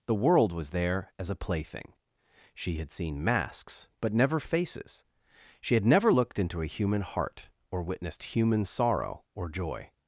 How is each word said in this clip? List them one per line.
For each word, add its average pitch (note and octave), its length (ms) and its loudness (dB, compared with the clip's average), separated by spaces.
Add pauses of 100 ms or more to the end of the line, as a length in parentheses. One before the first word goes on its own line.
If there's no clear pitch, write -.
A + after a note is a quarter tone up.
The A2+ 80 2
world A#2 360 4
was E2 200 -6
there F2+ 460 0
as F2+ 120 -4
a G2 60 -2
plaything; - 580 -6 (600)
she E2+ 240 -4
had D#2 140 -6
seen D#2 320 -4
masks - 640 -4 (140)
but G#2+ 120 -2
never C3+ 260 2
faces, - 640 -6 (580)
she - 140 2
had G#2+ 100 2
never G3+ 260 8
looked B2+ 300 4
into E2+ 240 0
a D#2 40 -2
human G2+ 340 0
heart - 480 -6 (220)
or F2+ 120 -2
witnessed F2 400 -6
human A2+ 420 2
sorrow F#2+ 600 -2 (100)
or F2 140 -6
joy. D#2 420 -6 (160)